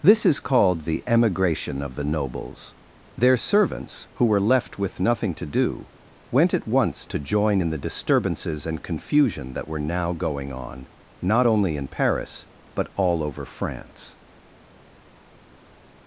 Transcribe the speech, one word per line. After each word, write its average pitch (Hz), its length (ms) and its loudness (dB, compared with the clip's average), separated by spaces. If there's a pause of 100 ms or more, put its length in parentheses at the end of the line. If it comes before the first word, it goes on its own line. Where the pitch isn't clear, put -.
This 202 220 6
is 165 140 4
called 92 460 2
the 80 200 -2
Emigration 92 760 2
of 67 140 -6
the 71 100 -2
Nobles. 65 680 -4 (440)
Their 127 180 4
servants, 107 760 -2
who 123 100 2
were 104 160 4
left 117 380 2
with 98 200 -2
nothing 101 360 0
to 85 120 -6
do, 76 440 -2 (400)
went 156 240 4
at - 120 -2
once 107 420 0
to 80 120 -2
join 101 400 2
in 85 140 2
the 78 80 -4
disturbances 82 880 -2
and 80 160 -4
confusion 80 680 0
that 69 140 -6
were 78 140 -4
now 87 320 -2
going 73 380 -4
on, 65 360 -10 (320)
not 113 280 2
only 101 320 2
in 69 100 -4
Paris, 98 580 -4 (300)
but 98 220 -2
all 87 260 0
over 71 220 -6
France. - 720 -8 (1900)